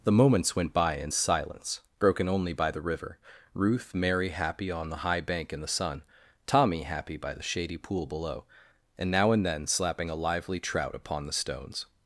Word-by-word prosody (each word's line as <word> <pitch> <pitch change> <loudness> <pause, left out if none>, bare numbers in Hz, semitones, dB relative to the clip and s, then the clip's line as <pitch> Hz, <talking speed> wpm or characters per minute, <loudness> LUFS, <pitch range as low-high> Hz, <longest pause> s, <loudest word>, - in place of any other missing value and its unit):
The 110 - +3
moments 120 -4 +7
went 85 -3 -1
by 85 -3 +3
in 75 +1 -7
silence, - - +1 0.2
broken 95 -1 +4
only 90 -3 0
by 80 0 +1
the 75 - -7
river; 80 +1 -5 0.4
Ruth 105 +5 +1
Mary 90 +1 +2
happy 90 +3 -3
on 80 -1 -5
the 80 -1 -7
high 90 -1 +2
bank 85 -3 -4
in - - -6
the - - -9
sun, - - -1 0.4
Tommy 80 -2 +5
happy - - -6
by - - -6
the - - -14
shady 85 -1 -3
pool 90 -1 -4
below, 80 +2 -6 0.5
and 90 +1 -2
now 100 +4 +6
and 105 -4 +4
then 75 -4 -2
slapping 85 -1 +1
a 80 - -4
lively 85 +3 -2
trout - - -2
upon 75 -1 -6
the 75 - -9
stones. - - -3
85 Hz, 195 wpm, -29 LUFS, 80-95 Hz, 0.5 s, moments